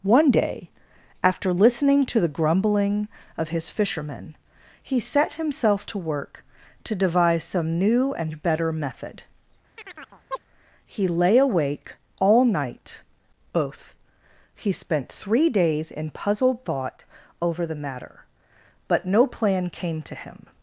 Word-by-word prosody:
One 260 +9 +6
day, - - -1 0.5
after 185 0 +2
listening 260 +8 +5
to 235 - +2
the 170 - +2
grumbling 200 +7 +1 0.3
of 160 0 -3
his 165 0 -3
fishermen, 155 -7 -4 0.5
he 260 -2 -1
set 290 +6 +1
himself 265 -11 0
to 210 - -6
work 155 -6 -6 0.4
to 220 - -1
devise 175 -3 +2
some 165 -1 -2
new 240 +9 +2
and 155 -2 -6
better 165 0 0
method. 150 -4 -7 1.6
He 200 -4 -2
lay 175 +4 +3
awake 170 - +1 0.2
all 215 +6 +6
night; 150 - -2 0.5
both - - -4 0.6
he 200 - -1
spent 155 -6 -2
three 245 +12 +1
days 160 -7 +1
in 155 0 -7
puzzled 255 - 0
thought 130 -1 -5 0.4
over 170 0 -1
the 160 - -5
matter, 140 -4 -10 0.6
but - - +1
no 215 +8 +5
plan 190 -7 -1
came 165 -3 -5
to - - -8
him. - - -14
185 Hz, 130 wpm, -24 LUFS, 160-225 Hz, 1.6 s, One